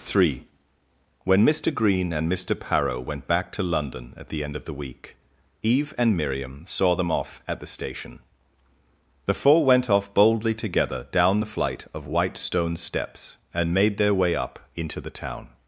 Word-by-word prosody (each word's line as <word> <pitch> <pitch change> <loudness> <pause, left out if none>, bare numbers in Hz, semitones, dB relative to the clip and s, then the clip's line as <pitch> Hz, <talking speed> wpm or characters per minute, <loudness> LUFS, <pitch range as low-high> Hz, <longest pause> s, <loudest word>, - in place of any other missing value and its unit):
Three 85 -10 +1 0.8
When 95 +3 +5
Mister 155 +1 +3
Green 95 - +1
and 80 0 -1
Mister 90 +1 0
Parrow 60 - 0
went 70 +2 -7
back 85 +2 0
to 105 - -2
London 70 -8 -3
at - - -14
the 75 -2 -3
end 75 0 -6
of 70 - -7
the 80 - -6
week 70 -3 -10 0.5
Eve 135 +7 +2
and 115 -5 +3
Miriam 70 -1 -4
saw 90 -1 +2
them 85 -1 -1
off - - -3
at - - -4
the - - -10
station. - - -5 1.1
The - - +2
four 150 +4 +5
went 125 -2 +5
off 100 0 +2
boldly 110 +2 +4
together 85 - -1
down 95 +3 +4
the 105 0 -2
flight - - -2
of 75 -2 -9
white 85 +4 0
stone 85 -2 0
steps 85 - -3 0.2
and 85 -1 0
made 100 +2 +3
their 105 -1 +3
way 90 -2 +2
up - - -4 0.2
into 80 -2 -4
the - - -9
town. - - -8
90 Hz, 180 wpm, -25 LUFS, 75-105 Hz, 1.1 s, When